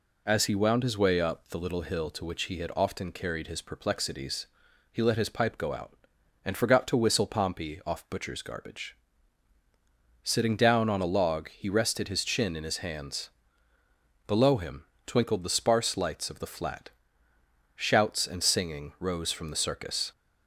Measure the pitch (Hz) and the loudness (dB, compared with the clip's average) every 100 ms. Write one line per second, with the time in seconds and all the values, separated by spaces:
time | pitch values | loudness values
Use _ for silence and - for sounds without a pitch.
0 | _ _ - 107 - 98 107 120 127 101 | _ _ 0 2 2 4 4 4 2 4
1 | 98 90 82 - _ 87 87 87 80 87 | 4 6 2 -2 _ -6 -4 -4 -4 -4
2 | 78 - 85 87 - 85 85 - 95 - | -4 -6 -8 -6 -6 -6 -4 0 0 -2
3 | 90 - 92 82 78 80 - 76 101 101 | -10 -6 -4 -4 -6 -10 -10 -6 -4 -2
4 | - - 67 - - _ _ _ _ - | -4 -6 -6 -8 -10 _ _ _ _ 0
5 | 117 110 104 - 117 - 76 64 - _ | 2 2 -2 0 -2 0 -6 -4 -10 _
6 | _ _ _ _ - 104 117 127 - 127 | _ _ _ _ -8 0 4 4 4 2
7 | 113 - 101 110 95 90 78 85 - 82 | 4 2 0 0 0 -2 -8 -8 -6 -6
8 | - - - - - - - - - - | -6 -8 -6 -10 -10 -12 -12 -12 -14 -14
9 | _ _ _ _ _ _ _ _ _ _ | _ _ _ _ _ _ _ _ _ _
10 | _ _ - - 113 107 117 117 110 98 | _ _ -2 0 2 6 6 6 4 2
11 | 87 98 87 80 - - 101 104 110 - | 2 4 2 0 -6 -8 0 2 2 -2
12 | 104 95 - - 104 80 80 - 90 78 | -4 -4 -2 -2 -2 -2 -6 -6 -6 -8
13 | 69 - - _ _ _ _ _ _ _ | -8 -10 -10 _ _ _ _ _ _ _
14 | _ _ - 104 135 127 82 69 - _ | _ _ -2 4 4 4 -4 -12 -18 _
15 | - 123 117 101 87 - - 117 - - | -2 0 2 -2 0 0 4 2 2 -2
16 | 87 76 - - 80 - 80 - - _ | -4 -4 -10 -8 -12 -6 -6 -6 -16 _
17 | _ _ _ _ _ _ _ - - 117 | _ _ _ _ _ _ _ -6 4 4
18 | 107 - - 92 - - 85 73 73 - | 4 0 -4 0 0 2 -2 -6 -10 -6
19 | 90 87 82 - 80 71 - - - - | -4 -2 -4 -6 -6 -4 -4 -4 -6 -6
20 | - _ _ _ | -6 _ _ _